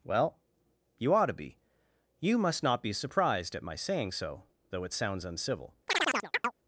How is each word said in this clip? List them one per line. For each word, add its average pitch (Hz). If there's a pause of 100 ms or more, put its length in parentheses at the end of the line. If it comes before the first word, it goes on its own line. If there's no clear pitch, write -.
"Well; 127 (600)
you 135
ought 208
to 110
be. 71 (600)
You 214
must 180
not 123
be 104
surprised 127
at -
my 80
saying 123
so, 73 (260)
though 92
it 92
sounds 98
uncivil. 85 (920)